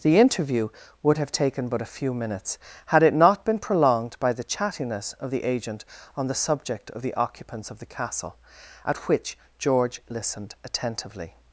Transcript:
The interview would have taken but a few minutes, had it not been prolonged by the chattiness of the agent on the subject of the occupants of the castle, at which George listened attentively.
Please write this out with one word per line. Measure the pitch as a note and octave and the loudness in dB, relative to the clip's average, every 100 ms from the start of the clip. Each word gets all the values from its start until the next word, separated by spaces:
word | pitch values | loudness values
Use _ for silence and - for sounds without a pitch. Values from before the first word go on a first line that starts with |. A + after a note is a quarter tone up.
The | D#3 E3+ | 6 6
interview | B3+ - C#3 A#2+ A2 - - _ | 6 4 0 0 -2 -6 -20 _
would | D3 D3+ | 2 2
have | C#3 | -2
taken | - C#3 C3+ B2 | 0 0 0 -4
but | A#2 | -4
a | |
few | A2+ - C#3 | -6 -6 -4
minutes, | B2 A2+ G2 - - - - - | -4 -6 -6 -8 -12 -14 -20 0
had | D#3+ | 4
it | D#3+ | 6
not | D3+ E3+ G3+ | 8 6 6
been | - A3 | -2 -2
prolonged | - F#3 C#3+ A#2 A#2 - | 0 4 4 4 -2 -2
by | B2+ | -2
the | A#2+ | -2
chattiness | A#2+ - G3+ - B2 G#2 - - | -6 -4 -4 -4 -6 -6 -8 -10
of | C3+ | -6
the | C3 | -4
agent | B2 B2+ A2+ G#2+ - - - | -2 -2 -4 -10 -12 -20 -12
on | - C3 | -6 -4
the | |
subject | C3 - D3 - G#2+ - | -2 -2 -2 -2 -8 -8
of | - | -8
the | B2+ | -6
occupants | - A#2 - - A2+ - | -2 -4 -4 -14 -12 -12
of | G#2+ | -16
the | |
castle, | - - A2 - E2 - _ - - - | -14 -10 -8 -8 -10 -14 _ -20 -20 -10
at | - A2+ - | -6 -6 2
which | C#3 - - _ _ | 0 0 -14 _ _
George | D3 C3 B2 - _ | 0 2 0 -4 _
listened | A2+ - A2+ G#2 - | -8 -8 -8 -12 -14
attentively. | - - A#2+ A2+ G2+ G2+ E2+ _ _ | -10 -6 -6 -6 -12 -12 -12 _ _